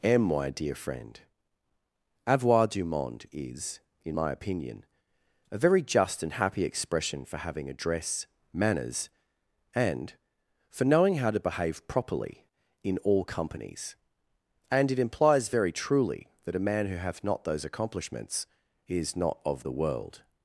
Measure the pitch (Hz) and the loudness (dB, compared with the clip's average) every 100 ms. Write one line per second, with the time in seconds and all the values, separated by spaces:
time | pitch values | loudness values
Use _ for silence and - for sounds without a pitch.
0 | 107 120 98 73 69 - 76 65 - 64 | 6 4 4 0 -2 -4 -6 -4 -6 -8
1 | 55 55 _ _ _ _ _ _ _ _ | -10 -18 _ _ _ _ _ _ _ _
2 | _ _ - 135 123 117 110 98 85 78 | _ _ 2 4 6 6 6 2 -2 -2
3 | 64 57 - 73 65 64 - - _ _ | -4 -8 -12 -8 -8 -8 -10 -12 _ _
4 | 82 80 78 67 104 92 64 53 - _ | -6 -2 -2 -4 -4 -4 -6 -12 -18 _
5 | _ _ _ _ _ 104 165 190 131 117 | _ _ _ _ _ 2 4 4 4 4
6 | 92 - 80 - 95 - 85 - - 82 | 4 0 -6 0 0 2 -2 -2 -2 -2
7 | - 71 64 73 82 76 69 67 85 82 | -2 -6 -10 -8 -8 -6 -8 -4 -2 -2
8 | - - - _ _ 87 107 85 60 62 | -4 -8 -10 _ _ 0 0 0 -4 -8
9 | - _ _ _ _ _ _ 123 113 65 | -10 _ _ _ _ _ _ -2 0 -2
10 | - - _ _ _ _ _ - 131 156 | -8 -14 _ _ _ _ _ -2 4 6
11 | 190 170 117 104 87 - 82 78 - 131 | 4 2 0 0 -2 -2 -2 -4 -4 -4
12 | - 73 52 - _ _ _ _ 98 92 | -2 -6 -6 -12 _ _ _ _ -4 0
13 | 98 98 90 - 80 78 50 - - - | 2 2 2 -4 -6 -6 -12 -12 -14 -16
14 | _ _ _ _ _ _ _ 131 139 127 | _ _ _ _ _ _ _ 2 2 2
15 | 120 - 151 143 117 120 92 - - 143 | -2 4 4 4 2 2 0 -2 0 2
16 | 110 50 - _ - 92 98 104 101 87 | 2 -2 -10 _ -6 -2 0 0 -2 -2
17 | 90 - 98 - - 78 78 - 110 92 | -4 -4 -4 -2 -2 -4 -4 -6 -6 -6
18 | - 60 55 - - _ _ _ - 87 | -6 -10 -8 -8 -10 _ _ _ -4 -4
19 | 78 87 85 - 76 69 78 65 78 62 | -2 0 -2 0 -4 -4 -4 -2 -2 -2
20 | 50 - _ _ | -8 -16 _ _